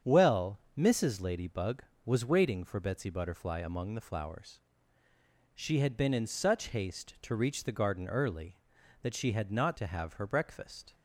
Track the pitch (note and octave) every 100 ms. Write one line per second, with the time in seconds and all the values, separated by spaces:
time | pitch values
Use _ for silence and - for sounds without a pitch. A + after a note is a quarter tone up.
0 | B2+ D#3 F3 G#2 F2+ G#2 _ - F#3+ A#3
1 | C#3+ G2 F#2 F2 F2+ - F#2+ C3 - _
2 | - B2 A#2 F3+ F3 F#2 F2 G2+ F#2+ F#2
3 | G2+ F2+ F2 E2+ F2 E2 E2+ F2 F#2 A2
4 | - E2+ D2+ E2 - - _ _ _ _
5 | _ _ _ _ _ - - D3+ C#3 A#2
6 | C#3 B2 A2+ - F#3 A#3 - A2+ F#2+ -
7 | - - - A2 B2+ - - A2 G#2 F2+
8 | F2+ A#2 C#3 D#2+ E2 - _ _ - -
9 | B2 - C3 A2 G2+ A2 D#3 - F2+ E2+
10 | E2 - G2+ C#3+ - - - - - _